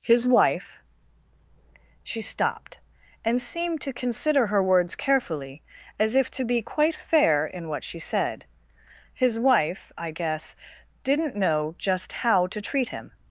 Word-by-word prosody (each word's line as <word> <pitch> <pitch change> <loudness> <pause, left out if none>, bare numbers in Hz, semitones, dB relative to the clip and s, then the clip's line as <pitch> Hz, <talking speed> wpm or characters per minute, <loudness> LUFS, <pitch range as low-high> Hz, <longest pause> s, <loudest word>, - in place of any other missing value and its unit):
His 235 +1 +4
wife" 250 - +3 1.2
she 225 - -5
stopped, - - -1 0.4
and 235 +2 +2
seemed 335 +6 -1
to 275 - -4
consider 250 +2 +1
her 200 -1 +2
words 180 -2 +2
carefully, 160 - -1 0.4
as 220 +3 +2
if 265 -2 +3
to 260 - -3
be 240 -1 0
quite 310 +6 +1
fair 155 - +3
in 165 0 -8
what 150 - -4
she 170 - -5
said - - -1 0.7
"his 250 -3 +1
wife, 230 -9 +2
I 170 - -4
guess, 155 -1 -4 0.5
didn't 285 0 0
know 160 -5 0
just 185 -1 -1
how 190 -7 +2
to 210 +3 -6
treat 260 +4 -1
him. - - -9
225 Hz, 145 wpm, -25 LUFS, 175-265 Hz, 1.2 s, His